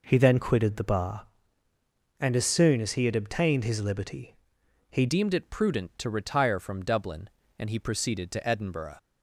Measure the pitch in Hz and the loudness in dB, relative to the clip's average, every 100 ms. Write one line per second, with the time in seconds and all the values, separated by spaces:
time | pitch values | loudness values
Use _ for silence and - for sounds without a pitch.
0 | - 127 131 127 - 120 107 104 101 98 | 2 6 6 4 2 2 2 -2 -2 0
1 | 90 104 - _ _ _ _ _ _ _ | -2 -8 -14 _ _ _ _ _ _ _
2 | _ _ 135 123 - - 165 127 107 - | _ _ 0 0 0 6 6 6 0 0
3 | 123 110 104 - 170 139 117 107 101 101 | 0 0 -4 0 2 2 0 -2 -2 -4
4 | 98 139 120 _ _ _ _ _ _ - | -6 -10 -14 _ _ _ _ _ _ -2
5 | 127 175 208 180 - - 214 127 90 - | 0 0 0 -2 -4 -2 0 0 -6 -8
6 | 120 107 - 143 131 95 - 95 90 113 | -4 -4 -2 0 2 0 -4 -6 0 -2
7 | 98 80 98 _ _ - 110 110 - 110 | -2 -10 -14 _ _ -10 -6 -4 -4 -4
8 | - 98 90 110 120 113 101 85 78 73 | -2 -4 -6 -6 -2 -2 -4 -8 -10 -14
9 | _ _ | _ _